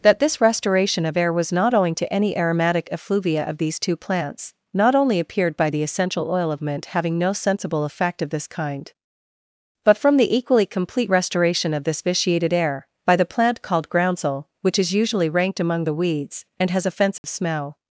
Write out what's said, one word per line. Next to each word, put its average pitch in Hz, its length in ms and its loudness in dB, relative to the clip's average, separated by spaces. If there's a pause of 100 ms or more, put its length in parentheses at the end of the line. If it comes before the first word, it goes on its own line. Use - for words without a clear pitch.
That 208 180 6
this - 220 0
restoration 196 640 2
of 160 100 -4
air 175 160 0
was 170 200 -2
not 202 240 0
owing 180 200 2
to - 160 -4
any 202 240 0
aromatic 170 560 0
effluvia 170 560 -2
of 160 120 -8
these 156 200 -4
two 175 160 -2
plants, - 580 -8 (200)
not 226 220 2
only 269 240 2
appeared 170 360 -2
by 156 140 0
the 151 140 -2
essential 170 480 -4
oil 175 200 0
of 147 100 -6
mint 147 260 -6
having 170 320 -2
no 185 140 0
sensible 170 520 -2
effect 175 380 -4
of 147 80 -6
this 151 160 -6
kind; 143 440 -8 (920)
but 208 160 6
from 285 180 4
the 240 180 4
equally 247 300 2
complete 185 460 -2
restoration 175 640 2
of 143 100 -4
this 156 160 -2
vitiated 170 540 0
air 151 340 -2 (160)
by 180 140 4
the 180 80 4
plant 233 360 0
called 165 280 -2
groundsel, 170 580 -2 (140)
which 190 160 0
is 185 160 0
usually 208 340 0
ranked 180 320 -2
among 170 240 0
the 156 100 -2
weeds, 156 520 -2 (120)
and 185 120 0
has 180 160 -2
offensive 196 420 -2
smell. 151 480 -6 (240)